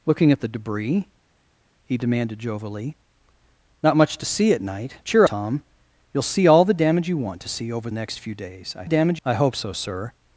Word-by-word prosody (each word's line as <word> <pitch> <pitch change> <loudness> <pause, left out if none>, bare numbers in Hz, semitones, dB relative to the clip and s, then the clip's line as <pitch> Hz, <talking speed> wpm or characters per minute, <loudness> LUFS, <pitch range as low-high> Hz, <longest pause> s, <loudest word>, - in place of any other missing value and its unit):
"Looking 155 -1 +5
at 140 - +3
the 115 - -4
debris?" 115 - -4 0.8
he 125 - -2
demanded 120 -3 -2
jovially. 110 +4 -8 0.9
"Not 155 0 +5
much 155 -1 +4
to - - -8
see 210 0 +3
at - - 0
night. 100 +7 -8
Cheer 225 -2 +6
Tom. 110 - 0 0.5
You'll - - 0
see 190 -3 +3
all 160 +3 +9
the 215 - +3
damage 170 0 +1
you 175 - -1
want 95 -9 -6
to - - -9
see 115 0 -5
over 115 0 -6
next 110 -1 -7
few 110 - -9
days." 95 -2 -11
I - - -13
damage, 160 +1 +1
"I 125 - +1
hope 135 -1 +1
so, 100 - -5
sir." 100 +4 -6
120 Hz, 195 wpm, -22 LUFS, 110-155 Hz, 0.9 s, all